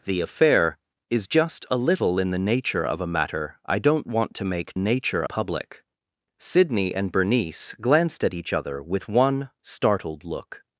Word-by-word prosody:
The 95 -2 -2
affair 85 - +3 0.3
is 115 -5 0
just 160 - +2
a 130 - +1
little 125 - +1
in 95 -1 0
the 90 - -2
nature 115 +7 0
of - - -3
a 90 - -3
matter 85 -1 -3
I - - 0
don't 150 +1 +2
want 115 -1 -1
to - - -5
make 90 -2 -5
nature 115 +7 0
public." - - -6 0.5
Sydney 115 - +3
and 95 0 -2
Bernice 95 -2 +2
glanced 155 +8 +3
at - - +1
each 85 -1 -6
other 70 0 -3
with 95 +5 -5
one 135 +4 +2
startled 75 -1 -1
look. - - -10
105 Hz, 165 wpm, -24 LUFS, 90-130 Hz, 0.5 s, affair